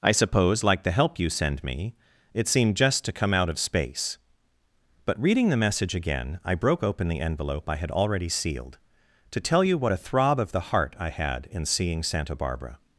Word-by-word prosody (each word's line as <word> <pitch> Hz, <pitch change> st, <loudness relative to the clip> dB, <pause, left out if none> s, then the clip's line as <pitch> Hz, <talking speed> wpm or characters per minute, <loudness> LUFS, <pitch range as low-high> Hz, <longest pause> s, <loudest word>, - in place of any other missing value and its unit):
I -, -, +7 dB
suppose, 95 Hz, +4 st, +3 dB
like 95 Hz, -5 st, +4 dB
the -, -, +1 dB
help -, -, +2 dB
you 85 Hz, -2 st, 0 dB
send 70 Hz, -3 st, -2 dB
me, 80 Hz, -, -6 dB, 0.4 s
it 115 Hz, +1 st, -1 dB
seemed 115 Hz, -4 st, +4 dB
just 135 Hz, +5 st, +4 dB
to -, -, -2 dB
come 100 Hz, -2 st, -1 dB
out 90 Hz, -2 st, +3 dB
of 75 Hz, -, -4 dB
space! -, -, -1 dB, 0.9 s
But -, -, -2 dB
reading 220 Hz, -, +4 dB
the 145 Hz, -, +2 dB
message 105 Hz, -4 st, +1 dB
again, 80 Hz, -3 st, -4 dB
I 90 Hz, -, -1 dB
broke 170 Hz, -, +1 dB
open 100 Hz, -3 st, -1 dB
the 85 Hz, -2 st, -3 dB
envelope 80 Hz, -2 st, -5 dB
I 75 Hz, -, -1 dB
had 85 Hz, +3 st, -6 dB
already 100 Hz, -3 st, 0 dB
sealed, 70 Hz, -7 st, -3 dB, 0.5 s
to -, -, -3 dB
tell 170 Hz, +3 st, +3 dB
you 190 Hz, -1 st, +3 dB
what 120 Hz, -9 st, +1 dB
a 95 Hz, -, +1 dB
throb 130 Hz, +6 st, +2 dB
of 105 Hz, -8 st, -2 dB
the -, -, -4 dB
heart -, -, 0 dB
I -, -, -4 dB
had 65 Hz, -4 st, -5 dB
in 80 Hz, -, -7 dB
seeing 85 Hz, 0 st, 0 dB
'Santa 80 Hz, -2 st, -2 dB
Barbara.' 65 Hz, -2 st, -7 dB
90 Hz, 210 wpm, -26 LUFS, 75-115 Hz, 0.9 s, I